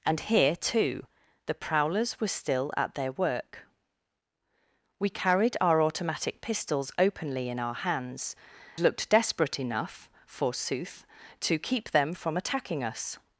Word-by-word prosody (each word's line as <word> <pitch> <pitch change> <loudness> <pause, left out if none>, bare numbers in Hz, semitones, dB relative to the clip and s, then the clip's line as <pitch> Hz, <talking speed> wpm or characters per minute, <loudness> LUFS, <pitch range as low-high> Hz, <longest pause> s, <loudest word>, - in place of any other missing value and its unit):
And 160 0 +2
here, 170 -8 +4
too, 225 +6 0 0.4
the - - -1
prowlers 165 +10 0
were 220 - 0
still 135 -6 -1
at - - 0
their 135 -2 -2
work. 185 +8 -3 1.3
We 200 0 +1
carried 195 +4 +3
our 165 -3 +5
automatic 160 +1 -1
pistols 150 - -2
openly 150 -9 +1
in 125 0 -4
our 120 0 -2
hands, 125 +1 -3 0.5
looked - - +2
desperate 210 -10 +3
enough, 120 -4 -5 0.2
forsooth, - - -3 0.3
to 165 - +2
keep 240 +7 -3
them 150 +2 +4
from 165 -2 -4
attacking 180 - -2
us. 115 -2 -4
160 Hz, 130 wpm, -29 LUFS, 135-195 Hz, 1.3 s, our